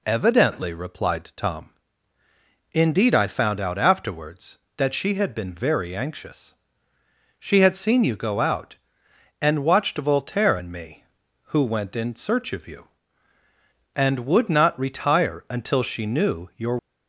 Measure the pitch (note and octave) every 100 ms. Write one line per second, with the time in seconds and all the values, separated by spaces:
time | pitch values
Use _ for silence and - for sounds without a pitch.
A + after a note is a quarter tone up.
0 | - A2+ G3 A#3 B2+ - F2+ E2+ F2 -
1 | F#2+ E2+ - - G2+ D#2+ - _ _ _
2 | _ _ _ _ _ _ _ D#3+ E3 D#3
3 | A#3+ C#3 G2+ - A2 G2+ F#2+ F2+ C3+ F#3
4 | - D#2+ D#2 F2 - - _ - C3+ -
5 | G3+ G3+ G#3 A2+ F#2 E2+ B2+ C#3 F2 F#2
6 | C#3+ - E2 - - _ _ _ _ _
7 | _ _ _ _ - G3 F#3+ F#3 - B3+
8 | F3 G#2 A2+ G#2 D3 G2+ - - _ _
9 | _ _ _ _ D3 D3+ C#3+ F#3+ - -
10 | C#3+ C#3+ - G3+ G#3+ F#2 F2 F2 E2 -
11 | _ _ _ _ _ D3+ B2 A2 G2+ A#2
12 | A2+ A2+ - A#3+ - F2+ - D#2 - _
13 | _ _ _ _ _ _ _ _ _ -
14 | C3+ C3 A#2+ F#3+ A3 D3+ D#3+ - C3 -
15 | C#3+ D#3+ B2+ E2 _ B2 - C3+ A#2+ -
16 | G#2+ B2+ G3 F2 F2+ _ A#2 B2 _ _